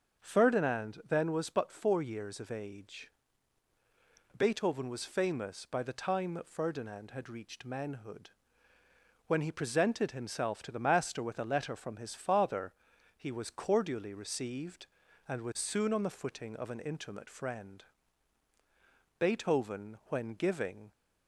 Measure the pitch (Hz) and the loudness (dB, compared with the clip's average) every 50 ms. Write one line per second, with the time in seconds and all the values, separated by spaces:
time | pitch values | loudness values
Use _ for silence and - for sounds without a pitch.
0 | _ _ _ _ _ - - 196 226 254 240 214 156 135 120 113 110 110 110 - | _ _ _ _ _ 2 6 8 8 8 8 6 4 4 2 0 -2 -4 -8 -12
1 | - - 160 151 160 165 156 160 160 - _ 190 180 - - - - 214 196 175 | -2 2 2 2 4 4 2 0 -2 2 _ 0 0 0 -6 0 2 4 4 4
2 | 151 123 110 107 104 101 98 - 113 - 120 110 104 101 98 101 98 - - - | 2 -2 -4 -4 -4 -6 -8 -10 -8 -6 -6 -6 -6 -8 -10 -14 -14 -14 -16 -16
3 | - - _ _ _ _ _ _ _ _ _ _ _ _ _ _ _ _ _ _ | -16 -16 _ _ _ _ _ _ _ _ _ _ _ _ _ _ _ _ _ _
4 | _ _ _ _ _ _ - - - 226 220 - 214 185 143 131 131 123 120 120 | _ _ _ _ _ _ 0 2 4 4 4 4 0 0 0 0 -4 -4 -4 -6
5 | - - - 190 185 185 165 123 104 98 95 - - _ - 127 123 127 127 - | -8 -2 0 2 2 2 2 0 -2 -4 -6 -10 -10 _ -2 -2 -2 -2 -6 -4
6 | - - 190 190 185 180 170 170 - - - - 160 165 156 139 117 107 104 101 | -2 0 0 0 0 -2 -4 -6 -8 -8 -4 -2 -2 -2 -2 -4 -6 -6 -8 -10
7 | 107 104 120 135 123 117 117 117 107 - - _ - 123 127 135 143 147 139 123 | -10 -8 -10 -10 -8 -8 -10 -12 -10 -12 -16 _ -8 -6 -6 -4 -4 -6 -6 -10
8 | 107 110 - - - - _ _ _ _ _ _ _ _ _ _ _ _ _ _ | -10 -12 -14 -14 -16 -20 _ _ _ _ _ _ _ _ _ _ _ _ _ _
9 | _ _ _ _ _ - 165 160 151 160 156 - 156 117 123 156 175 233 226 - | _ _ _ _ _ 2 2 2 2 0 -2 -2 -4 2 4 6 6 6 4 2
10 | 220 170 - 131 120 113 - - 127 113 107 - - - 117 117 117 139 165 175 | 0 -2 0 -6 -6 -6 -2 0 0 0 0 -4 -8 -8 -6 0 4 6 6 6
11 | 170 - - 143 120 117 113 - 117 113 135 143 - - 117 - - 127 113 113 | 4 2 -4 -4 -4 -4 -4 -4 -2 0 0 0 0 -2 -8 -6 -6 -8 -8 -8
12 | 120 110 - - - - 185 208 196 - 113 98 95 92 _ _ _ _ _ _ | -10 -10 -12 -6 2 4 6 6 6 4 2 -2 -4 -4 _ _ _ _ _ _
13 | _ _ _ _ - 147 120 117 117 - _ - - - 196 226 220 160 127 110 | _ _ _ _ -6 -4 -4 -4 -6 -6 _ -6 2 4 4 4 4 2 -2 -4
14 | 98 104 101 101 104 - - - 135 120 123 131 156 175 175 _ - _ _ _ | -4 -8 -10 -8 -8 -6 -4 -4 -4 -4 -4 -6 -6 -8 -10 _ -20 _ _ _
15 | _ _ - _ _ - 135 123 113 120 117 - - - - 208 214 214 220 214 | _ _ -20 _ _ -6 -6 -4 -4 -4 -2 -2 -4 0 2 2 2 4 2 2
16 | 202 180 - - - 131 - - 120 110 110 - 123 110 120 117 - 151 156 - | 0 -2 -4 -4 -8 -6 -6 -6 -10 -8 -6 -6 -6 -6 -6 -6 -4 -6 -6 -6
17 | - - 101 101 - - - - 135 127 120 113 101 98 98 95 - _ _ _ | -8 -10 -10 -10 -10 -12 -12 -6 -4 -4 -4 -6 -10 -14 -16 -20 -20 _ _ _
18 | _ _ _ _ _ _ _ _ _ _ _ _ _ _ _ _ _ _ _ _ | _ _ _ _ _ _ _ _ _ _ _ _ _ _ _ _ _ _ _ _
19 | _ _ _ _ 165 180 226 220 - 185 160 139 113 104 104 98 101 107 110 - | _ _ _ _ 2 2 2 2 2 4 4 4 4 0 -6 -8 -8 -12 -14 -18
20 | _ - 156 131 117 113 110 - 165 185 185 156 110 92 98 104 107 107 _ _ | _ -4 -4 -4 -4 -4 -4 0 0 0 0 0 -4 -4 -4 -10 -18 -20 _ _
21 | _ _ _ _ _ | _ _ _ _ _